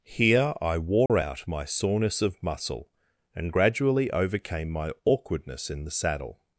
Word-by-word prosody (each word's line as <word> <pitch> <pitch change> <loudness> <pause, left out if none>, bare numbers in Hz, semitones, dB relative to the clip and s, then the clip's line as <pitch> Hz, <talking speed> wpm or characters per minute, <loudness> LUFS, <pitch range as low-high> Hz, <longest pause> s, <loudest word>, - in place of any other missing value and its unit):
Here 120 +5 +4
I 85 0 -1
wore 110 +9 +3
out 70 -2 -3
my 75 -4 -5
soreness 105 +8 0
of 100 -4 -1
muscle, - - -5 0.4
and 85 0 -6
gradually 130 +8 +3
overcame 90 -4 -2
my 80 -1 -5
awkwardness - - -1
in 75 0 -7
the 85 - -10
saddle. 80 -2 -3
90 Hz, 145 wpm, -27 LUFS, 80-110 Hz, 0.4 s, Here